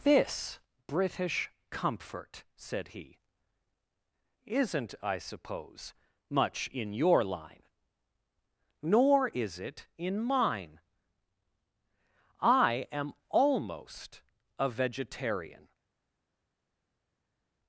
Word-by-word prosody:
This 290 -1 +4 0.3
British 180 +3 0 0.2
comfort/ - - -5
said - - -6
he,' - - -15 1.3
isn't, 200 - -1
I 100 -2 -1
suppose, 80 - -10 0.3
much - - +1
in 115 -6 -5
your 155 - +5
line. 90 -6 -8 1.2
Nor 255 - +6
is 105 - -4
it 140 +10 -10
in 185 +4 -2
mine. 105 - 0 1.6
I 120 +3 +5
am 145 0 -4 0.2
almost 280 +1 0 0.3
a 135 - +1
vegetarian. 130 0 -4
145 Hz, 75 wpm, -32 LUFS, -, 1.6 s, Nor